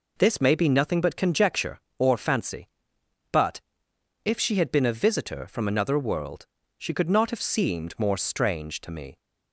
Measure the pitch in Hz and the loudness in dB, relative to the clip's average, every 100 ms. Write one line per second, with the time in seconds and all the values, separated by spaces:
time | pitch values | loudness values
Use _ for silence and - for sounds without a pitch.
0 | _ _ 208 - 135 151 160 131 147 170 | _ _ 2 4 2 4 4 2 2 0
1 | 170 - 180 160 202 - - - _ _ | 0 0 0 2 2 2 -6 -10 _ _
2 | 131 123 - 131 - 71 - _ _ _ | 2 2 0 -2 -4 -12 -14 _ _ _
3 | _ _ _ 156 95 - _ _ _ _ | _ _ _ 2 2 -4 _ _ _ _
4 | _ _ - 226 - 196 156 147 127 117 | _ _ -6 -4 0 0 2 2 2 2
5 | 214 214 - 69 - - 104 107 101 147 | 0 0 -6 -10 -8 -4 -2 0 0 -2
6 | 127 85 71 78 - _ _ _ - 151 | 0 -2 -4 -12 -18 _ _ _ -6 -2
7 | 165 202 226 226 - - 151 85 82 - | 2 2 2 -4 -4 0 0 -2 -6 -2
8 | 104 98 - - 117 82 78 - - 80 | 0 0 -4 0 0 0 -6 -10 -8 -10
9 | 67 - _ _ _ | -10 -16 _ _ _